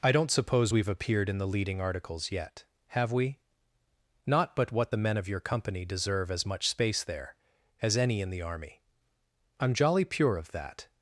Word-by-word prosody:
I 130 - +7
don't 150 0 +4
suppose 120 -4 +3
we've 110 -2 +3
appeared 100 +1 0
in 100 -1 -2
the 95 - -2
leading 100 -1 -2
articles 85 -3 -4
yet, - - -7 0.2
have 120 -1 0
we? 130 +2 0 0.9
Not - - +3
but - - +1
what 120 +2 0
the 120 - -1
men 110 0 +1
of 100 -2 -4
your 100 -2 -3
Company 105 -6 -4
deserve 95 0 -1
as 90 0 -1
much 95 -2 0
space 110 -3 +1
there - - -9 0.5
as 110 +1 +3
any 120 -5 +2
in 95 - -5
the 90 -1 -6
Army; 85 0 -9 0.8
I'm 125 -1 +2
jolly 160 +8 +5
pure 145 - +2
of 80 - -11
that. - - -10
105 Hz, 190 wpm, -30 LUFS, 95-120 Hz, 0.9 s, I